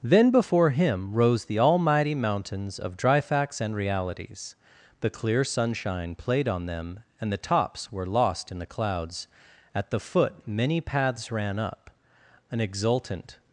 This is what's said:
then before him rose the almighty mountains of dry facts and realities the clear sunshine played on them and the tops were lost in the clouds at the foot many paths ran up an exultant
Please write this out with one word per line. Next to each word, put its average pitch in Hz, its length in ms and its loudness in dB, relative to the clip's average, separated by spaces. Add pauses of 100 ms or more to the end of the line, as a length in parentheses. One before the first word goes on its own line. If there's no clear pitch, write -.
then 208 280 8
before 175 400 4
him 107 420 0
rose 120 320 4
the 107 140 -2
almighty 151 560 4
mountains 101 640 -4
of 92 180 -8
dry 135 240 4
facts 143 400 -4
and 110 140 -4
realities 98 800 -4 (460)
the 110 100 0
clear 117 320 0
sunshine 98 720 -2
played 131 320 -2
on 90 180 -2
them 87 340 -6 (200)
and 107 120 -4
the 98 60 -2
tops - 540 -2
were 92 160 -6
lost 101 440 0
in 92 60 -10
the 87 80 -8
clouds 87 600 -6 (480)
at 101 160 -4
the 113 80 -2
foot - 360 0 (120)
many 123 340 -2
paths 131 520 -4
ran 104 260 -4
up - 320 -8 (600)
an 117 100 -4
exultant 101 760 -2 (140)